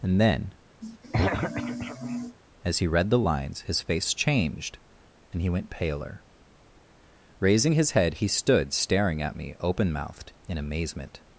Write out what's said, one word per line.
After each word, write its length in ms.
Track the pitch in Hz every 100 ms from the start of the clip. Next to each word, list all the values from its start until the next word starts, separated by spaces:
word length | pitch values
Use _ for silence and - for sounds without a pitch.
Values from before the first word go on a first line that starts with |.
And 180 | 92 92
then, 340 | 110 73 95 - - - - - - - 190 - - - 247 - - - 120 120 - - - -
as 140 | 90 -
he 100 | 87
read 220 | 82 98
the 80 | 123
lines, 440 | 95 73 69 -
his 200 | - 87
face 320 | - 82 -
changed 640 | - - 139 80 - - - _ - - _ _
and 100 | 87
he 80 | 90
went 200 | 90 -
paler. 540 | - 85 73 - - - - - - - - _ - - - _ -
Raising 320 | 98 110 143
his 180 | 156 151
head, 240 | 107 85
he 140 | 78 101
stood 440 | - - 117 69
staring 480 | - - 95 98 78
at 160 | 76 73
me 180 | 71 71
open 320 | 87 90 95
mouthed 400 | 73 73 - - - -
in 80 | 80
amazement. 640 | 73 78 82 73 67 - -